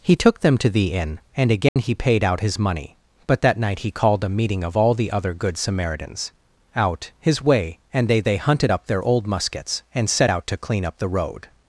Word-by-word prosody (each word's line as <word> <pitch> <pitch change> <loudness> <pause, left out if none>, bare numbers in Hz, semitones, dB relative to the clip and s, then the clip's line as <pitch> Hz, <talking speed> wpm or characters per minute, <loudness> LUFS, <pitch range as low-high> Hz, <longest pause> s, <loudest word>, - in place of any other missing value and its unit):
He 180 - +6
took 230 +4 +4
them 150 -8 +5
to 125 +2 +2
the 100 -4 +1
inn, 80 -3 -4 0.2
and 130 -4 +3
again 135 +6 +3
he 120 0 -1
paid 115 -5 +2
out 90 0 +1
his 105 -3 -1
money, 95 -9 -3 0.3
but - - +2
that 110 - +4
night 100 -4 -2
he 110 - -5
called 105 -2 +2
a 100 - -1
meeting 100 -3 -1
of 85 +5 -4
all 115 +3 +5
the 110 -3 -2
other 100 -3 -2
good 90 0 -4
Samaritans 90 -5 -4 0.4
"out - - -1
his 155 -4 +1
way" 115 - +2
and 125 -4 +1
they 115 -2 +3
they 100 -1 +1
hunted 145 +1 +2
up - - 0
their 95 - -1
old 120 -1 +1
muskets 100 -4 -3
and - - 0
set - - +4
out - - -2
to - - -3
clean 105 -5 -3
up 80 - -7
the 100 - -2
road. 95 -1 -5
105 Hz, 230 wpm, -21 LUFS, 95-120 Hz, 0.4 s, He